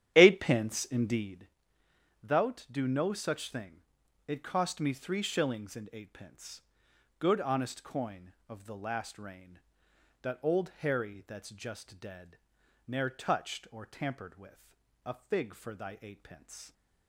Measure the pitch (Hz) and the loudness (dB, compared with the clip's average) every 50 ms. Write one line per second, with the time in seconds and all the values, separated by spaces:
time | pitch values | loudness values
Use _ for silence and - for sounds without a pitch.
0 | _ _ _ 156 175 208 190 - - - 131 113 107 110 - - - - 127 120 | _ _ _ 12 12 12 12 8 2 4 4 4 2 -2 -4 -6 -6 -2 0 0
1 | 117 104 120 113 104 98 92 87 95 _ _ _ _ _ _ _ _ _ _ _ | 2 2 0 -2 -2 -6 -10 -16 -20 _ _ _ _ _ _ _ _ _ _ _
2 | _ _ _ _ - 107 143 165 214 254 247 - - - 120 139 135 127 131 139 | _ _ _ _ -2 2 4 4 4 2 -2 -8 -16 -6 -4 -2 0 2 2 2
3 | 160 196 208 196 - 175 151 - - - - 123 101 90 80 87 _ _ _ _ | 2 0 -2 -2 -2 -4 -4 -4 -6 -8 -8 -10 -10 -10 -18 -20 _ _ _ _
4 | _ _ _ _ _ - 147 135 - - - 185 180 175 - - 156 143 131 - | _ _ _ _ _ -8 -8 -8 -8 -2 0 0 0 0 -2 -2 -2 -2 -2 -2
5 | - - 185 202 202 - - 175 156 135 120 107 104 98 - 117 107 101 - 110 | -6 -4 -4 -4 -2 -2 0 2 2 2 0 -4 -8 -10 -10 -12 -12 -12 -12 -14
6 | 104 92 _ - 101 87 - - - - - - _ _ _ _ _ _ _ _ | -16 -16 _ -18 -18 -18 -18 -18 -16 -16 -16 -18 _ _ _ _ _ _ _ _
7 | _ _ _ _ 156 170 208 214 - 135 131 131 127 120 - - - - - 143 | _ _ _ _ 4 4 4 4 2 2 2 2 0 -2 -6 -14 -16 -6 -4 -4
8 | 123 110 98 90 90 92 - _ _ - 113 98 98 107 107 98 101 110 117 113 | -4 -4 -8 -14 -16 -20 -20 _ _ -14 -14 -14 -10 -12 -10 -8 -4 -2 -2 -2
9 | 104 - - - 104 101 92 92 92 90 90 - _ _ _ _ _ _ _ _ | -4 -6 -12 -14 -14 -14 -14 -16 -20 -20 -20 -20 _ _ _ _ _ _ _ _
10 | _ _ _ _ - 127 127 - - 151 170 185 180 175 - - - 147 135 123 | _ _ _ _ -4 -4 -4 0 0 2 2 2 0 -2 -10 -4 0 0 2 0
11 | 113 104 101 98 - - 110 101 - - 107 98 - 120 104 - - - 101 90 | 0 -4 -10 -16 -14 -12 -12 -12 -12 -14 -16 -10 -10 -10 -10 -10 -14 -20 -18 -14
12 | 113 104 92 90 90 87 82 _ _ _ _ _ _ _ _ _ _ - 123 135 | -14 -14 -14 -14 -18 -20 -20 _ _ _ _ _ _ _ _ _ _ -6 -2 -2
13 | 135 127 - - - - 160 - - - - - - - - 110 104 - - - | -2 -2 -4 -6 0 0 0 0 0 -8 -12 -12 -12 -16 -16 -16 -16 -16 -6 -4
14 | 196 180 - - 98 90 - 95 98 - - - - - _ _ _ _ _ _ | -4 -4 -4 -6 -12 -14 -14 -18 -20 -20 -20 -20 -20 -20 _ _ _ _ _ _
15 | _ 123 127 - - _ 208 190 139 104 87 - - 117 107 95 107 98 104 - | _ -10 -10 -10 -4 _ 0 0 0 -4 -10 -12 -12 -12 -10 -8 -10 -10 -10 -12
16 | 113 104 101 - _ - 90 73 - - - - - - _ _ _ _ _ _ | -14 -16 -16 -18 _ -20 -20 -20 -20 -20 -18 -18 -18 -20 _ _ _ _ _ _
17 | _ | _